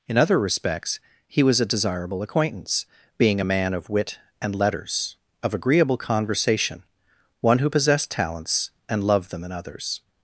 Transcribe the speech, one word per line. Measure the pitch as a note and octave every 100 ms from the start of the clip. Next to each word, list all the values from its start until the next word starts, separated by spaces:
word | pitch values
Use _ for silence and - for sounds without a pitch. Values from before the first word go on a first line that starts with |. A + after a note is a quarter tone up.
| -
In | A#2
other | E3 F3
respects | G2 - F#2 E2 - - _ _ _
he | -
was | C3 B2
a |
desirable | A2 A2 G2+ F2+ F2+ F#2+
acquaintance, | G#2+ D#3+ D#3 F#2 - - - _ _ _
being | A2+ G2+
a |
man | F#2+ F#2+ F#2+
of | F2+ -
wit | G#2 G2+ - _ _
and | G#2 G2
letters, | G#2 D#2 - - - - _ _
of | G#2
agreeable | G2 B2 D#3+ C#3+ B2+
conversation, | - A2 G#2+ G2+ - A2 - D#2 _ _ _ _ _ _
one | A#2 B2
who | C#3+
possessed | D3 C#3+ D3 -
talents | - E2 E2 D#2+ - - _ -
and | G#2+
loved | G2+ G2+ F#2
them | E2+
in | F2
others. | F2+ - - - - _ _